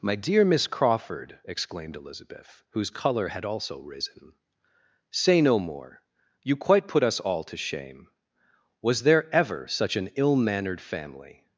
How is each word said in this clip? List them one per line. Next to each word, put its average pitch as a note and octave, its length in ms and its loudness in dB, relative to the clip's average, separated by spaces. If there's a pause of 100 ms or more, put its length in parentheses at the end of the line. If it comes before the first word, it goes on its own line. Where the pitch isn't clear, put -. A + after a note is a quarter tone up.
"My G#2 120 0
dear F#3+ 280 2
Miss F3+ 220 4
Crawford," A2+ 800 -2
exclaimed D#2+ 500 -8
Elizabeth, - 760 -18
whose G#2 180 -4
colour A#2+ 380 -2
had F2+ 180 -8
also G#2 340 -6
risen, C#2 540 -14 (800)
"say F3 300 4
no B2+ 180 6
more; C#2+ 420 -8 (400)
you C#3 140 0
quite G3 320 4
put D3 160 2
us A#2 160 0
all F2 240 -2
to - 120 -12
shame. C#2 540 -10 (720)
Was A2+ 220 0
there D#3 280 4
ever F#2+ 380 0
such - 300 -2
an F#2 180 -2
ill C#3 220 4
mannered G2+ 420 0
family? C#2 680 -12 (100)